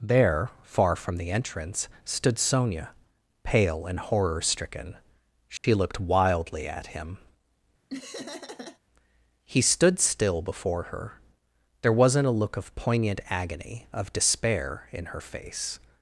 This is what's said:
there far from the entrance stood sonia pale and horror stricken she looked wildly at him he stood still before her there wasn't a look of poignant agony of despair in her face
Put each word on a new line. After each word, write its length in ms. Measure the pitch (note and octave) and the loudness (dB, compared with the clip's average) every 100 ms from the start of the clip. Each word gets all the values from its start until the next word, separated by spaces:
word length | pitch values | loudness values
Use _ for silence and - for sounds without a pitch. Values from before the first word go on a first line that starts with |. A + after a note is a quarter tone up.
there 480 | G#2+ B2+ G#2+ D#2 G#2 - | 4 6 6 4 -2 -8
far 320 | - - F#2+ | -4 2 2
from 220 | E2 - F2+ | 2 -2 -6
the 120 | E2+ | -2
entrance 580 | G#2 - - D#2+ G2+ - - | -2 -4 -8 -8 -6 -8 -12
stood 360 | - - C3 A#2 | -10 0 0 2
sonia 500 | - C3 B2 D#2+ - - _ _ _ _ | 0 2 0 -2 -8 -16 _ _ _ _
pale 420 | - A#2 F#2+ D#2+ | 2 4 4 0
and 140 | F2 F2+ | -6 -6
horror 420 | - G#2+ F#2 D#2+ | -2 0 0 0
stricken 540 | - - - - - - _ _ _ _ _ | -2 -2 -6 -10 -12 -16 _ _ _ _ _
she 260 | - - | -4 2
looked 260 | G#2 F2+ - | 2 2 -2
wildly 680 | F2+ F#2 F#2 E2+ E2 D2+ D2 | 2 4 4 2 -2 -8 -8
at 200 | E2 - | -8 -10
him 320 | - D#2+ G2 _ _ _ _ _ _ _ C4 - - - D#4 - E4+ B3 - _ _ _ _ _ _ | -12 -12 -14 _ _ _ _ _ _ _ -14 -12 -14 -12 -14 -14 -14 -16 -18 _ _ _ _ _ _
he 160 | _ C3 | _ 2
stood 380 | - - F3 F#3 | 2 6 6 6
still 420 | - - G#2 E2+ | 0 2 0 0
before 420 | F#2+ - F#2+ F2 | -4 -4 -2 -2
her 360 | - - A2+ - _ _ _ _ _ _ | -6 -10 -10 -14 _ _ _ _ _ _
there 100 | A#2+ | 2
wasn't 340 | A2+ B2+ C#3 C3+ | 6 6 6 2
a 40 | |
look 260 | A2+ G#2 - | 2 0 -4
of 160 | - | -8
poignant 460 | - - A#2 A2 G2 - | -4 0 2 2 -2 -4
agony 580 | F#2 F2+ D#2 - A#2 - | -4 -4 -8 -10 -14 -10
of 200 | - G2 | -8 -4
despair 760 | - - - A2+ G2 C#2 - - | 0 0 2 0 0 -2 -8 -10
in 160 | - E2 | -10 -10
her 140 | - | -10
face 580 | - - F2+ - - - - _ | -10 -14 -12 -8 -8 -10 -18 _